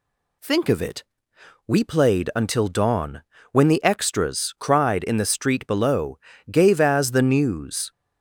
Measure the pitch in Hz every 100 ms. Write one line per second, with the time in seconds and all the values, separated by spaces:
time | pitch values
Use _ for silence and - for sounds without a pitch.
0 | _ _ _ _ - 311 330 90 80 -
1 | _ _ _ _ - _ - 165 226 160
2 | 131 95 87 117 110 120 104 95 107 110
3 | 76 71 _ _ _ 127 151 156 180 208
4 | - - 78 65 - - - 143 135 95
5 | - 113 101 - 135 131 - 101 120 120
6 | 73 - - - - 127 185 170 147 143
7 | 131 131 131 135 143 82 69 - - _
8 | _ _